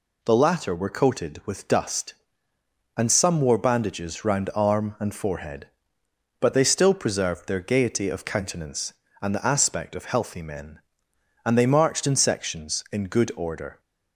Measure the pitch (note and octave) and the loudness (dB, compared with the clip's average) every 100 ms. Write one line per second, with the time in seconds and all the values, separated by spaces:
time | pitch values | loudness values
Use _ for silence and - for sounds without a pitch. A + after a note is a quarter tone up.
0 | _ _ - A2+ D3+ F3+ - F2 G2 - | _ _ 2 4 4 2 -4 -4 -4 2
1 | C3+ - E2 D2 - G2 - G#2+ - - | 2 2 -8 -10 -10 -10 0 0 2 -8
2 | - _ _ _ _ _ _ _ _ - | -8 _ _ _ _ _ _ _ _ -2
3 | A#2 - F3+ E3 C3 A2 B2+ A#2+ G#2 - | 2 4 4 4 4 4 4 2 -2 -6
4 | E2+ - G#2+ G2 F#2+ G#2 G#2 G#2 G#2+ - | -10 -4 -2 0 -2 0 2 2 -2 -4
5 | G#2 - G#2 E2+ D#2+ C#2+ - _ _ _ | -6 -4 -4 -4 -8 -12 -16 _ _ _
6 | _ _ _ _ B2 C3+ C3+ - F#3 G3 | _ _ _ _ 2 4 2 4 4 4
7 | A2+ G2 F#2 E2+ - F#2+ F2+ C3 A#2 - | 0 0 0 -2 -4 -4 0 2 2 0
8 | G2 D2+ - G#2+ F#2+ F2 D2+ C#2 - _ | -4 -4 -4 -4 -4 -8 -10 -8 -10 _
9 | _ _ G2 G2+ - - - F2 - - | _ _ -4 0 0 2 0 -2 -8 -10
10 | - B2 G#2 F#2 D#2+ D2 D2+ - _ _ | -2 -2 -2 -10 -10 -10 -12 -18 _ _
11 | _ _ _ _ A#2 A#2 B2 C#3+ D#3+ - | _ _ _ _ 0 4 6 6 4 0
12 | C#3+ C3+ - - - E2 D2+ - - G#2 | 0 2 2 0 -6 -10 -8 -8 -6 -6
13 | F#2+ A#2 A#2 - E2+ D#2+ D2 - _ _ | -2 0 0 -2 -6 -6 -10 -14 _ _
14 | _ | _